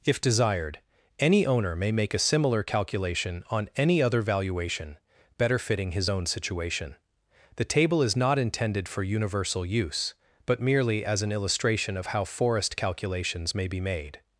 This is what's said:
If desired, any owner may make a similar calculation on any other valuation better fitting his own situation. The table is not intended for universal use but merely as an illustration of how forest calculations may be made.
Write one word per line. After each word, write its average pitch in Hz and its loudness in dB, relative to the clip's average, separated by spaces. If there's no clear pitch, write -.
If 143 2
desired, 104 2
any 190 6
owner 107 2
may 98 0
make 110 0
a 107 0
similar 131 2
calculation 92 -2
on 107 -2
any 160 4
other 120 2
valuation 90 -2
better 120 2
fitting 95 -2
his 95 0
own 95 -2
situation. 85 -6
The 117 0
table 160 4
is 117 2
not 131 2
intended 107 -2
for - -4
universal 95 -2
use 92 -2
but 117 0
merely 123 2
as 101 0
an 104 -2
illustration 104 0
of 92 -4
how 104 -2
forest 117 -2
calculations 90 -4
may 95 -2
be 92 -4
made. 85 -4